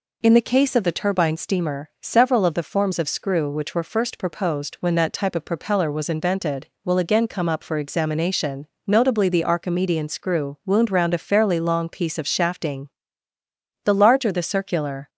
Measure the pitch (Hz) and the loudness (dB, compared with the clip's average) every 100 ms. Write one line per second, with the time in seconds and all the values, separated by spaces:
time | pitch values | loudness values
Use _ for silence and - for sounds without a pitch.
0 | _ _ 226 233 - 254 277 240 185 - | _ _ 6 6 6 2 4 2 0 -2
1 | 202 185 160 160 - 185 165 139 151 _ | -2 0 0 -2 -2 -2 -2 -4 -10 _
2 | - 233 247 247 180 156 - 196 202 175 | 0 2 4 4 2 0 -4 -2 0 -2
3 | 151 - - 180 147 147 151 175 165 220 | -4 -4 -2 0 0 -4 -4 -4 -2 -4
4 | 233 - 185 - 185 147 147 - 175 170 | -4 -4 -8 -2 -2 -2 -6 -4 -2 0
5 | 165 - 190 170 - 165 - 208 160 147 | 0 -2 -2 -2 -4 -8 -2 0 0 -2
6 | 151 156 175 190 156 139 - _ 185 180 | -4 -2 -2 -2 -4 -6 -10 _ -2 0
7 | 175 214 226 - 170 160 - 156 143 170 | 2 0 0 -2 -2 -4 -4 -4 -2 -2
8 | 156 156 175 185 147 139 147 _ - 208 | -2 0 -2 -2 -4 -6 -14 _ 0 2
9 | 254 214 190 170 165 170 185 175 180 160 | 2 2 2 2 0 -2 -2 -2 0 -2
10 | 151 - 190 170 139 143 - 208 226 185 | -4 -6 -2 -2 -2 -8 0 2 2 2
11 | 170 165 - 208 214 170 170 170 165 - | 2 -2 2 2 2 0 0 -2 -2 -4
12 | 165 - 143 - 175 180 156 135 139 _ | -4 -4 -6 -2 -2 -2 -6 -6 -12 _
13 | _ _ _ _ _ _ _ _ - 196 | _ _ _ _ _ _ _ _ 0 4
14 | 208 262 226 175 170 196 190 170 147 135 | 6 6 0 -2 -2 -4 -2 -2 -2 -6
15 | 139 | -10